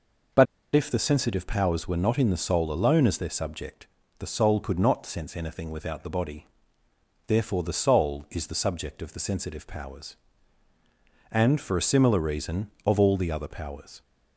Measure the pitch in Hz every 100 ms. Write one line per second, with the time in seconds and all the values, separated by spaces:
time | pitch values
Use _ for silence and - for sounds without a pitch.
0 | _ _ _ - 131 _ _ 151 - 117
1 | - 143 123 95 - 104 95 85 - 85
2 | 98 123 120 87 - 87 80 78 113 160
3 | 123 - 85 - 78 78 - _ - _
4 | _ _ 95 - 107 107 - 87 113 -
5 | - 87 78 87 80 - 82 78 82 78
6 | 80 90 82 76 _ _ _ _ _ _
7 | _ _ - 110 - 92 82 - - 120
8 | 76 71 - 87 - - 104 82 76 -
9 | 80 - - 95 87 76 - 82 69 69
10 | - - _ _ _ _ _ _ _ _
11 | _ _ _ 110 117 147 - 90 - 139
12 | 127 101 78 76 78 85 101 _ - 101
13 | 101 98 87 76 71 - 76 71 - -
14 | _ _ _